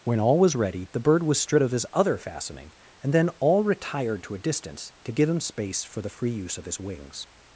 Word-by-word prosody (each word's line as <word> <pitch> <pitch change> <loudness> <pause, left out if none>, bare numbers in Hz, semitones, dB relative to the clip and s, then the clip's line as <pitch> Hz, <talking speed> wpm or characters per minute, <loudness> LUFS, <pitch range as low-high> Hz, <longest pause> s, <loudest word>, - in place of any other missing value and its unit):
When 120 -2 +1
all 125 +9 +5
was 185 -5 +6
ready, 95 -5 -2
the - - -3
bird 155 +7 +5
was 150 -3 +3
stripped 150 0 +4
of 130 - 0
his 120 -3 0
other - - +3
fastening; - - -10 0.3
and 140 - -1
then 165 +1 +5
all 170 +9 +5
retired 135 - -2
to - - -10
a 100 - -8
distance 150 +9 -5
to 125 - -7
give 150 +6 +3
him 170 0 0
space 105 -9 -3
for 110 - -9
the 105 - -7
free 120 +3 -4
use 95 -6 -5
of - - -14
his 85 -2 -4
wings. 95 -8 -11
120 Hz, 240 wpm, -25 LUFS, 105-150 Hz, 0.3 s, was